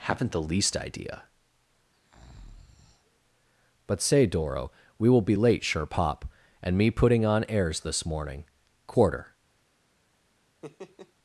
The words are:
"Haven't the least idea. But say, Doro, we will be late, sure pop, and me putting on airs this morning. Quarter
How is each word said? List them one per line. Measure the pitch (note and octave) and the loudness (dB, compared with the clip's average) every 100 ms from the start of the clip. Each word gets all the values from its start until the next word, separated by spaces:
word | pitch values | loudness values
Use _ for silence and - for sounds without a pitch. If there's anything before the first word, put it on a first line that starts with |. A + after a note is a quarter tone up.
"Haven't | - G2 A#2+ | -4 -4 -2
the | F2 | -4
least | D#2 F2+ - | -2 0 0
idea. | - - - - - - _ _ _ _ _ _ _ _ - - - - - - _ _ _ _ _ _ _ _ _ _ _ - | -2 -8 -10 -12 -14 -18 _ _ _ _ _ _ _ _ -20 -20 -20 -20 -20 -20 _ _ _ _ _ _ _ _ _ _ _ -6
But | G2+ | -4
say, | - C#3+ A2+ | 2 4 4
Doro, | F2 D2+ C2+ B1+ _ _ _ | 0 -4 -6 -8 _ _ _
we | A2+ | 4
will | B2+ | 4
be | G2 G2 | 4 2
late, | A#2+ G2 | 4 2
sure | - - D#2 | 0 -4 -4
pop, | - D#2+ C#2+ - _ _ _ | -2 -2 -2 -12 _ _ _
and | F#2 F#2 | -2 2
me | A2 | 2
putting | - A#2+ A#2 | 4 4 4
on | A2 G#2+ A2 | 4 0 0
airs | G#2+ E2+ - | 0 0 -2
this | - - | -6 -6
morning. | E2 D#2 D2 C#2 - _ _ _ - | -4 -6 -8 -12 -16 _ _ _ -2
Quarter | - F#2+ B1+ - _ _ _ _ _ _ _ _ _ _ _ _ _ - _ F#3 - F#3 _ | 2 2 2 -12 _ _ _ _ _ _ _ _ _ _ _ _ _ -20 _ -20 -20 -20 _